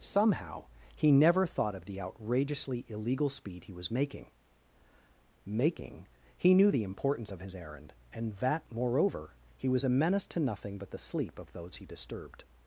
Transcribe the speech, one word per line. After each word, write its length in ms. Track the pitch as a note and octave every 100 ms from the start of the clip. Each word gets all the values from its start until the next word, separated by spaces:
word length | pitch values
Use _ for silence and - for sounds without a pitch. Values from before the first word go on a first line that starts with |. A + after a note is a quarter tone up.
Somehow 680 | - G3 A3 D#3 E2 - - - -
he 160 | - D3+
never 340 | C#3 D#3 F3
thought 300 | F#3+ - G#2+
of 100 | F#2+
the 160 | F2+ F#2+
outrageously 840 | F#2 - A2 B2 C#3 D3 - B2 -
illegal 420 | G#2+ A2 C3 C#3+
speed 360 | - G2+ F2
he 80 | -
was 180 | F2 F2
making 400 | A#2+ C#3+ - - _ _ _ _ _ _ _ _ _ _ _
making. 640 | - G#2+ D3+ - - - F#2 _ - -
He 160 | F3+
knew 180 | F#3 G3+
the 140 | C#3+
importance 480 | G2 G2 C#3 C#3+ A2
of 120 | F2+
his 120 | F#2+
errand, 400 | F#2+ D#2+ D2 D#2 - -
and 220 | A2+ A2+ G2
that, 340 | B2+ D#3+ -
moreover, 640 | A2+ B2 B2+ F#3+ D#2 D#2 - - -
he 120 | C3
was 160 | B2+
a 60 | C3
menace 360 | B2+ D#3+ G3 -
to 120 | F3
nothing 400 | C#3 G#2 G#2 G2
but 100 | F#2+
the 80 | -
sleep 400 | - E3 G2 -
of 140 | F2
those 240 | F2+ F2 -
he 100 | F2+
disturbed. 580 | E2+ - A2 D2 - - -